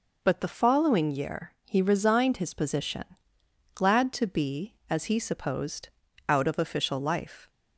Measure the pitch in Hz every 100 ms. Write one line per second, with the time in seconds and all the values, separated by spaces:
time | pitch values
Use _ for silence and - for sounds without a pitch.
0 | _ _ - 175 180 - 233 277 320 208
1 | 156 139 - - 175 _ _ 196 190 202
2 | 214 226 262 247 170 - 151 147 - -
3 | - - _ _ _ _ _ - 190 226
4 | 262 - 214 175 139 139 202 _ _ 160
5 | - 220 - - 151 135 147 - - _
6 | _ _ - 143 135 151 165 151 - 135
7 | 143 170 - - - _ _